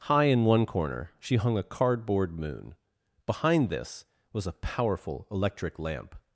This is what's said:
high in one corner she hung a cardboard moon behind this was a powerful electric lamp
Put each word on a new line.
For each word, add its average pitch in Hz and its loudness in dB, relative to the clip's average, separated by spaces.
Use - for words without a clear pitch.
high 147 4
in 117 4
one 113 6
corner 76 -4
she - 0
hung 113 2
a 92 -6
cardboard 107 0
moon 69 -8
behind 151 2
this 60 -8
was 98 -4
a 85 -6
powerful 92 -4
electric 98 -4
lamp 78 -8